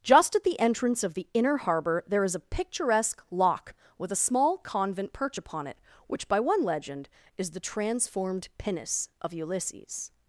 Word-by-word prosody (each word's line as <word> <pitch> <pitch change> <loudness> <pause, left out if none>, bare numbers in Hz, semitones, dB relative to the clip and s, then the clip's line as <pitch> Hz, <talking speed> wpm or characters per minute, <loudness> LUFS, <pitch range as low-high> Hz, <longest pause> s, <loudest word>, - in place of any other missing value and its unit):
Just 305 - +8
at 420 - +3
the 375 -3 +1
entrance 235 0 +3
of 190 -4 -2
the 185 +1 -7
inner 260 +5 +4
harbor 170 - 0
there 205 +1 +3
is 190 -2 +1
a 185 - -3
picturesque 235 - 0
lock 180 -1 +1 0.2
with 185 +3 -6
a - - -1
small 270 - +4
convent 195 - -3
perch 275 0 -4
upon - - -7
it, - - -11 0.3
which - - -5
by - - +3
one 390 -4 +3
legend 140 -3 -4 0.3
is 190 -2 -3
the 185 - -10
transformed 210 -3 -2
pinnace 185 -6 -2
of 170 0 -6
Ulysses. 170 +3 -5
200 Hz, 175 wpm, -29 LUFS, 180-250 Hz, 0.3 s, Just